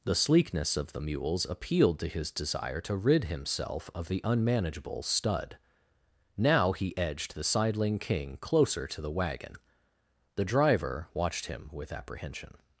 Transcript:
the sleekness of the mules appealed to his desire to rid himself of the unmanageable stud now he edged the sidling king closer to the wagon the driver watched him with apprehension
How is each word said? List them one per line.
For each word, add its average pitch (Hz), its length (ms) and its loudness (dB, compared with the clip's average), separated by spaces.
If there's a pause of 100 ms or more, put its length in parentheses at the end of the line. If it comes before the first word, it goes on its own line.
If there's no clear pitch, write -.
the 92 120 2
sleekness 147 600 2
of 73 160 -4
the - 80 -6
mules 76 440 -2
appealed 113 540 4
to 82 80 -4
his 78 240 -4
desire 73 500 -4
to - 140 -4
rid 127 300 4
himself - 680 -6
of 90 140 -6
the 92 160 -2
unmanageable 113 800 0
stud - 540 -2 (760)
now 113 360 6
he 92 260 -2
edged 78 380 -2
the - 80 -6
sidling 107 560 2
king 69 420 -2
closer 139 460 2
to - 140 -8
the 76 100 -2
wagon 82 440 -2 (800)
the 98 80 2
driver 92 680 2
watched 85 320 0
him 82 260 -8
with 73 200 -8
apprehension - 640 -10 (240)